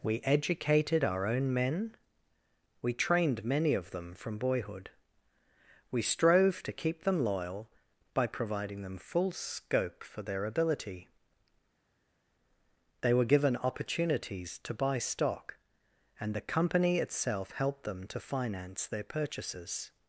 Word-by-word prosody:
We 110 Hz, +1 st, 0 dB
educated 150 Hz, +1 st, +3 dB
our 95 Hz, -6 st, +1 dB
own 130 Hz, +3 st, +1 dB
men; 155 Hz, -, 0 dB, 0.9 s
we 120 Hz, -, +1 dB
trained 135 Hz, -3 st, +2 dB
many 145 Hz, +5 st, +3 dB
of 90 Hz, -, -5 dB
them 85 Hz, -1 st, -8 dB
from 105 Hz, +2 st, -7 dB
boyhood; 110 Hz, -7 st, -2 dB, 1.0 s
we 125 Hz, -, +1 dB
strove 180 Hz, +8 st, +6 dB
to -, -, -5 dB
keep 160 Hz, 0 st, -3 dB
them 185 Hz, -7 st, +2 dB
loyal 100 Hz, 0 st, -3 dB, 0.5 s
by -, -, +4 dB
providing 105 Hz, -2 st, -4 dB
them 95 Hz, -1 st, -8 dB
full 180 Hz, -, 0 dB
scope -, -, -2 dB
for 105 Hz, -, -10 dB
their 100 Hz, 0 st, -3 dB
ability; 110 Hz, -, -1 dB, 1.9 s
they 120 Hz, -1 st, +4 dB
were 125 Hz, 0 st, +5 dB
given 140 Hz, 0 st, +5 dB
opportunities 125 Hz, -, -2 dB
to 120 Hz, -, -7 dB
buy 135 Hz, +1 st, +1 dB
stock, 115 Hz, -, -2 dB, 0.6 s
and 105 Hz, 0 st, -3 dB
the 105 Hz, -, -2 dB
company 175 Hz, +1 st, +3 dB
itself 95 Hz, -, -1 dB
helped 140 Hz, +1 st, -2 dB
them 95 Hz, -2 st, -7 dB
to -, -, -6 dB
finance 100 Hz, -9 st, -4 dB
their 105 Hz, -2 st, -5 dB
purchases. 105 Hz, -, -5 dB
125 Hz, 130 wpm, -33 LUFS, 100-150 Hz, 1.9 s, strove